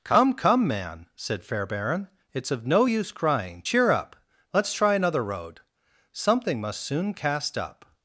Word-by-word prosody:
"Come, 260 +1 +6
come, 250 -3 +4
man!" 90 -4 -5
said - - -5
Fairbairn, 110 - -3 0.2
"it's 130 -1 -5
of 125 -5 -3
no 195 - +5
use 225 -6 0
crying; 95 - -1
cheer 245 - +4
up; - - 0 0.4
let's 205 0 +2
try 210 0 +4
another 175 -9 +1
road; 85 -5 -8 0.5
something 215 - +1
must 105 -1 -6
soon 180 +9 -2
cast 145 -2 -2
up." - - -7
150 Hz, 155 wpm, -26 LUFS, -, 0.5 s, Come